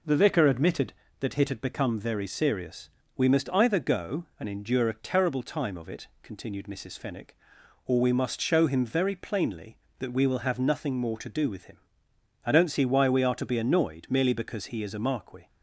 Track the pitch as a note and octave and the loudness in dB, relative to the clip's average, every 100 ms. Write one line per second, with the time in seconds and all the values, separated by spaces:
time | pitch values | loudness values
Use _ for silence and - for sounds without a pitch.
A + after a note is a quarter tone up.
0 | D#3 D3 G3 - D3+ A#2+ E3 E3+ C3 _ | 0 4 4 6 4 6 2 2 -4 _
1 | _ _ B2+ - C#3 A#2 C3 - C3 A2 | _ _ -6 0 -2 0 -6 -2 -2 0
2 | A2+ G#2+ G2+ - D3+ G2+ E2 - - _ | -2 -4 -4 -2 0 0 -6 -14 -20 _
3 | _ - C3 C3+ - F#3 A#3 G3 C#3+ A2 | _ 0 4 4 2 2 2 2 0 -2
4 | E2+ D3 - _ G#2 G2+ G#2 B2+ A#2 A2 | -2 -6 -8 _ -8 -6 -2 0 0 -2
5 | - F#3 F#3 C3+ - D#3 A#2 F2+ E2 - | -2 0 0 -2 -6 -4 -4 -6 -10 -12
6 | - _ - G#2+ A#2 G2+ G2 G2 F#2 - | -14 _ -16 -10 -8 -8 -8 -12 -12 -12
7 | G#2+ F2 - _ _ - - _ - B2 | -10 -12 -16 _ _ -20 -20 _ 0 2
8 | B2 B2 B2+ - - D#3+ D#3 C3 A#2 D#3+ | 4 2 -2 -4 0 2 2 2 0 0
9 | F#3+ G3 - G3 C#3+ E2+ F2+ - _ _ | -2 -4 -4 -2 -2 -4 -14 -18 _ _
10 | B2+ B2 C3+ B2+ C3 A#2+ C3 D3 D3 B2+ | -4 2 2 2 -2 0 0 0 -2 -2
11 | A#2+ A2 A#2 B2+ C#3+ F#2+ - - _ _ | -2 -4 -6 -2 -2 -4 -12 -20 _ _
12 | _ _ _ _ - D3 F3 - C3 C3+ | _ _ _ _ 4 4 4 2 2 4
13 | C3 C3 B2+ B2 A#2+ A#2 A#2 F3 G2+ D#2+ | 4 4 2 0 -2 0 2 2 0 -4
14 | - C3 B2+ A#2+ - A2+ - A2+ G#2 G#2 | -2 2 2 0 -2 -8 -6 -6 -6 -4
15 | B2 B2 - F2+ - _ | -2 -4 -8 -20 -20 _